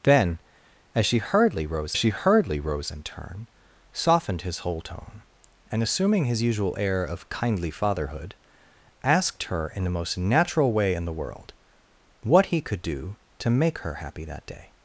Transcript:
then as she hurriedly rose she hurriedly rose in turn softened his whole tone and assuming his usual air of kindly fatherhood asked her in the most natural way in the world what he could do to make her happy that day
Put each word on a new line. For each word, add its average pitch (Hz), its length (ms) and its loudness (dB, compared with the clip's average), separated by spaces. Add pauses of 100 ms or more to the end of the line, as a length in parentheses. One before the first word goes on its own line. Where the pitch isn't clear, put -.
then 104 360 4 (540)
as 113 120 2
she 120 140 2
hurriedly 190 460 2
rose 76 300 -4
she 113 140 2
hurriedly 185 480 2
rose 73 320 -2
in 76 140 -12
turn - 440 -12 (440)
softened 165 500 2
his 90 180 -4
whole 85 220 -4
tone - 400 -14 (480)
and 113 120 0
assuming 185 440 2
his 117 160 0
usual 107 360 0
air 95 260 0
of 80 260 -6
kindly 98 400 0
fatherhood 85 680 -4 (680)
asked 160 400 0
her 80 320 -4
in 95 80 0
the 90 60 0
most 85 280 -2
natural 131 540 2
way 101 220 2
in 85 120 -2
the 82 60 -4
world 73 420 -8 (680)
what 170 220 6
he 151 140 -2
could 90 220 -6
do 78 360 -6 (200)
to 120 120 -2
make 151 300 2
her 76 160 -6
happy 80 280 -10
that 76 220 -12
day - 260 -16 (120)